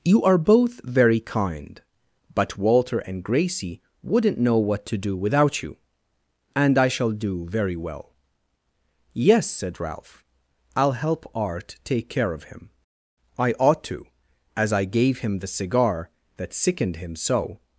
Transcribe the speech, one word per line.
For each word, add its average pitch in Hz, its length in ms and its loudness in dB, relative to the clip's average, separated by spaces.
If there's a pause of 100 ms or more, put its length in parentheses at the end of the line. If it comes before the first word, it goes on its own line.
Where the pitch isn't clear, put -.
"You 196 200 4
are 185 160 4
both 226 440 4
very 123 360 4
kind, 90 600 -4 (540)
but - 240 -2
Walter 117 420 2
and 92 240 -8
Gracie 117 600 -4 (200)
wouldn't 214 360 0
know 120 200 2
what 104 280 0
to 110 120 -4
do 98 200 -4
without 139 440 2
you; 76 160 -12 (760)
and 139 220 4
I 131 100 4
shall 120 240 -2
do 98 360 -4
very 95 280 -2
well." 82 380 -10 (1000)
"Yes," 170 380 4
said - 300 -8
Ralph, - 440 -10 (520)
"I'll 135 180 2
help 156 420 -4
Art 95 480 -6
take 117 240 -2
care 107 240 -2
of 78 120 -8
him. - 260 -20 (680)
I 123 160 0
ought 143 320 2
to, 65 200 -10 (500)
as 110 160 0
I 98 140 0
gave 117 340 0
him 101 200 -4
the 95 80 -8
cigar 98 600 -2 (280)
that 92 160 -8
sickened 104 440 -2
him 85 180 -10
so." 104 440 -4 (180)